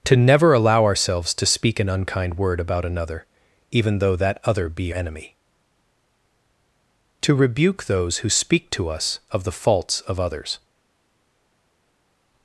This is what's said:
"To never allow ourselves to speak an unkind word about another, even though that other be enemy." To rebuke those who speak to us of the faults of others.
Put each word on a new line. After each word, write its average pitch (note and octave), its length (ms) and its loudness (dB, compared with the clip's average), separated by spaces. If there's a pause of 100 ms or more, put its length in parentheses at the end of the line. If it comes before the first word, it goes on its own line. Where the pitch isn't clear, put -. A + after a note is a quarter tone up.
"To C3 120 6
never D3 360 6
allow A2 320 4
ourselves F#2 500 0
to - 100 -2
speak - 340 0
an G2 100 0
unkind F#2 480 -2
word F2+ 220 0
about F2 260 -4
another, E2+ 420 -6 (420)
even G#2+ 300 0
though F#2+ 160 2
that F#2+ 280 -2
other G2 240 0
be E2 260 -6
enemy." E2 440 -10 (1900)
To D3+ 120 2
rebuke C3+ 500 2
those F2+ 340 -2
who G2+ 120 -4
speak - 420 0
to F2+ 160 -4
us - 300 -6 (140)
of G2+ 100 -4
the F#2+ 100 -4
faults - 500 0
of F#2+ 180 -6
others. D#2+ 400 -6 (1800)